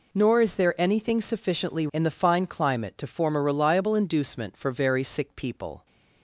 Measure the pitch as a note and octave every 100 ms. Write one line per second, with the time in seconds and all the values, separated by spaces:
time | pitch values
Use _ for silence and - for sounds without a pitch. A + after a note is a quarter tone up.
0 | _ F#3+ G#3 A#3 A3+ - F3+ E3+ F3+ G#3+
1 | A3+ A3+ - A3 - E3+ F#3 D#3+ D#3 D#3+
2 | D#3+ - F3 F3 F#3 - D3 B2 G#2 -
3 | C3+ - D#3+ D3+ C#3+ C#3+ D3+ F3+ G3+ G#3+
4 | F#3+ D#3+ C#3 - G#2+ _ C#3 B2+ C3+ C3
5 | C3 - C#3 - C3 - F2 C#2+ _ _
6 | _ _